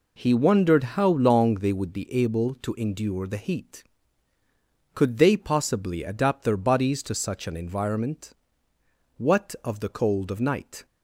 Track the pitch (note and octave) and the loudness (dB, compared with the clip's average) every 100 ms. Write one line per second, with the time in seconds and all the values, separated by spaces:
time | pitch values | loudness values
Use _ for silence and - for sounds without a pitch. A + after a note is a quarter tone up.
0 | _ - A#2+ A#2+ D#3 G3+ E3+ D#3 B2+ - | _ -4 0 4 4 4 4 4 2 0
1 | G3 D#3+ B2+ A#2+ A2+ G2 G2+ F#2+ F#2 G2 | 2 4 6 6 4 2 0 -2 -4 -6
2 | - B2+ A#2+ A2+ A#2+ C3+ - A#2 A2 G2 | -4 -2 0 0 -2 -4 -8 -4 -6 -4
3 | G#2 F#2 F#2+ G2+ - E3 - - _ _ | -4 -4 -6 -6 -6 -6 -8 -20 _ _
4 | _ _ _ _ _ _ _ _ _ - | _ _ _ _ _ _ _ _ _ 0
5 | C#3 A2+ E3+ G#3 - D3+ - A2+ F#2 F2 | 0 6 4 4 0 -2 0 -4 -4 -6
6 | D2 G#2 C3+ - A#2 G#2 G#2+ B2+ C3 C#3 | -8 -2 -2 0 -2 0 2 2 2 -2
7 | - C3 - F#2+ - E2 F2 G2+ G#2 A2 | -6 -6 -6 -6 -8 -8 -8 -4 -4 -2
8 | A#2+ D3+ - _ _ _ _ _ _ _ | -4 -8 -16 _ _ _ _ _ _ _
9 | _ - C3 G3+ - - - G#2 G#2 - | _ -4 0 0 -2 -10 -8 -6 -8 -2
10 | A2+ G2+ F#2+ G2+ C3 B2 - - - _ | 0 0 -4 -4 -2 -4 -10 -20 -20 _